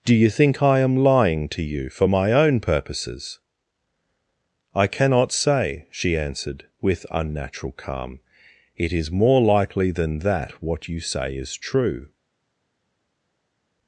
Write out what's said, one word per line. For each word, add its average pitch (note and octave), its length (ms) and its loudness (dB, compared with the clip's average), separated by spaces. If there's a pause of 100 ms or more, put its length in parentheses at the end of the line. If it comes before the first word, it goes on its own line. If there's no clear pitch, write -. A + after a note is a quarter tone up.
'Do A#2+ 120 4
you A2 160 6
think C#3+ 320 2
I C3+ 160 4
am C3 240 2
lying G2+ 460 4
to - 120 -6
you D2 280 -4
for - 180 0
my F#2+ 260 2
own C#3 300 2
purposes?' D2 800 -4 (1300)
'I G2 140 2
cannot C3 460 2
say,' F#2 580 -2
she F2 240 -2
answered, D2 520 -6 (120)
with F#2+ 320 -2
unnatural D2+ 640 -6
calm. C2 460 -10 (560)
'It E2+ 160 -2
is D#2+ 180 -2
more A#2+ 320 4
likely G2+ 480 2
than D#2+ 300 -2
that F2 420 -4
what D#2+ 260 -6
you E2+ 120 -6
say C2+ 360 -6
is C2 200 -8
true.' F2 540 -4 (1800)